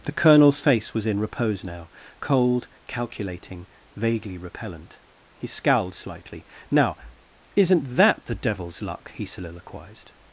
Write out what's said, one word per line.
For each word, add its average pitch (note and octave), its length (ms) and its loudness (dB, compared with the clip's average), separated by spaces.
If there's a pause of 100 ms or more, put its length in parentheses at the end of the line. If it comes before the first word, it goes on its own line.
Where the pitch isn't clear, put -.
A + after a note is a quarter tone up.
The - 80 -4
Colonel's D3 480 6
face A#2+ 340 0
was G#2+ 120 -2
in G#2 140 0
repose G#2+ 440 -2
now F2 260 -10 (300)
cold, B2 480 2 (200)
calculating, F#2 800 -8 (280)
vaguely G#2 420 -2
repellent. F2 640 -12 (380)
He B2 100 -8
scowled A2 480 0
slightly. E2+ 520 -12 (240)
"Now, C3+ 260 4 (600)
isn't D#3 400 4
that G3 300 4
the A#2+ 80 -4
devil's F#2 460 -4
luck?" F#2 340 -8
he G#2+ 100 -6
soliloquized. F2 880 -12 (200)